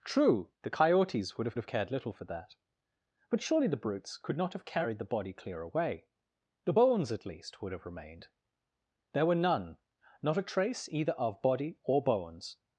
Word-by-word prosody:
True, 285 +2 +4
the - - -4
coyotes 155 - +4
would 115 - -2
have 120 - -4
have 115 - -4
cared 105 +3 -2
little 125 -4 -3
for 95 - -14
that; 85 0 -10 0.7
but 235 -2 +1
surely 315 -3 +3
the - - +1
brutes 100 -3 -6
could - - -4
not 185 +1 -1
have 200 - -10
carried 115 -10 -1
the 115 - -6
body 95 -3 -3
clear 90 -3 -10
away? 85 - -2 0.6
The - - +1
bones, 225 - +6
at 110 - -5
least, - - -12
would - - -6
have - - -9
remained? 80 -1 -13 0.9
There 145 +3 +4
were 175 +1 +5
none 165 - +1 0.4
not 155 +4 +1
a - - +3
trace 195 +5 -1
either 155 +1 0
of 105 -4 -3
body 135 +5 +1
or 140 +2 +3
bones! 85 -4 -2
130 Hz, 190 wpm, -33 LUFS, -, 0.9 s, bones